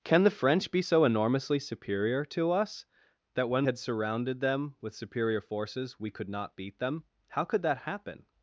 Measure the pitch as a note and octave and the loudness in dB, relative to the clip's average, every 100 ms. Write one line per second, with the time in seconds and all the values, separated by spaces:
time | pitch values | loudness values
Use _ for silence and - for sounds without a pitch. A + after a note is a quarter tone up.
0 | - E3 G3 G3+ B2+ E3+ - F3+ F3+ D#3+ | 4 6 6 4 2 2 2 -2 4 4
1 | C#3 A2 A2 C3+ - C#3+ - A2+ - G2 | 6 4 2 0 0 -2 -2 -10 -4 0
2 | G#2+ C3 D3 - E3 F3+ G#3 - - _ | 0 -2 -4 -2 0 0 -2 -8 -18 _
3 | _ _ _ - B2 B2+ C#3 B2 - A2 | _ _ _ -4 0 2 2 0 -4 -2
4 | G#2+ A2+ B2 B2+ C3+ C#3 C#3+ - A2 - | -2 -2 -4 -2 0 0 -4 -8 -12 -10
5 | A2+ A#2+ A2+ G#2+ - G#2 G#2 C3 C3 - | -8 -2 0 0 -2 -6 -4 -6 -8 -8
6 | G#2+ - G2+ G2+ G2+ - F#2+ _ B2+ D#3+ | -8 -6 -6 -6 -8 -10 -12 _ -6 -6
7 | - _ _ - E3+ - E3 C3+ - G3+ | -10 _ _ -6 -2 0 0 -2 -4 -8
8 | - - _ _ | -10 -16 _ _